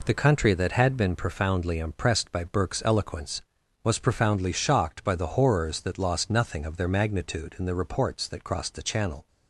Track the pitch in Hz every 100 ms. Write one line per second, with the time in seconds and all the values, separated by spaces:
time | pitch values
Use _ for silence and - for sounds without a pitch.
0 | - 113 143 151 117 90 90 - 131 131
1 | 95 85 92 - 98 95 87 82 80 -
2 | 123 110 - 87 85 107 90 - 113 110
3 | - 82 73 - _ _ _ _ 113 113
4 | - - 110 104 92 - - 131 82 -
5 | - 87 87 - 135 95 80 - 95 90
6 | 92 82 - 107 117 - 76 80 90 95
7 | 107 98 - 80 78 - 90 90 92 -
8 | 113 - - - - 87 - - - 110
9 | 101 78 - _